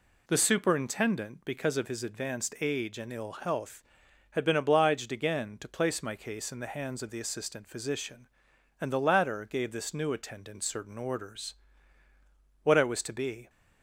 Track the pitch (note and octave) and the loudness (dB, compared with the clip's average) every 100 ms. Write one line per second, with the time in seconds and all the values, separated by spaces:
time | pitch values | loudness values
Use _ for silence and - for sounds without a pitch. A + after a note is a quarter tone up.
0 | _ _ _ D#3+ - G#3+ G3+ D#3 C3 - | _ _ _ 2 4 4 4 4 0 2
1 | A3+ E3 G#2+ C3 - B2+ D#3+ C3+ A#2+ A#2 | 2 2 -4 -8 -8 0 0 0 -2 -4
2 | A2+ G#2+ C3+ B2 - - D3 C#3 A2 A2 | -6 -6 -6 -4 -6 -2 -2 -2 -4 -6
3 | A2+ A#2+ G#2+ - F3+ C#3 G#2 - _ _ | -8 -6 -8 -6 -2 -2 -2 -16 _ _
4 | _ _ _ - D3 D#3 C#3 D3+ D#3 C3+ | _ _ _ -2 2 2 6 6 6 4
5 | A#2+ B2 D3+ D#3 G#2+ G#2+ - - E3 - | -4 -2 0 0 -4 -8 -14 0 0 0
6 | A#2+ G#2 - G#2+ - B2 A#2+ D3 C3+ B2+ | -6 -6 -8 -8 -8 -8 -8 -6 -6 -6
7 | A#2 A#2 A2+ - - A2 G#2+ A#2 B2 C#3 | -8 -6 -6 -6 -8 -10 -12 -8 -4 -4
8 | - B2 B2 _ _ _ _ _ C#3 C3 | -6 -12 -20 _ _ _ _ _ -2 2
9 | C#3+ F#3+ D#3+ G#2+ G#2+ C3+ A#2+ A2+ - D3 | 6 4 4 -2 -2 -2 -2 -4 -6 -4
10 | D#3 B2 - G#2+ G2+ G2+ - A2 G2+ G#2+ | -2 -2 -6 -12 -14 -6 -6 -4 -8 -6
11 | B2 B2+ G2+ A2 - - _ _ _ _ | -4 -4 -6 -10 -12 -14 _ _ _ _
12 | _ _ _ _ _ _ D3 D3+ B2+ A#2 | _ _ _ _ _ _ 6 8 8 2
13 | - A#2 C3+ A2+ B2+ _ _ _ | -4 -4 -4 -6 -14 _ _ _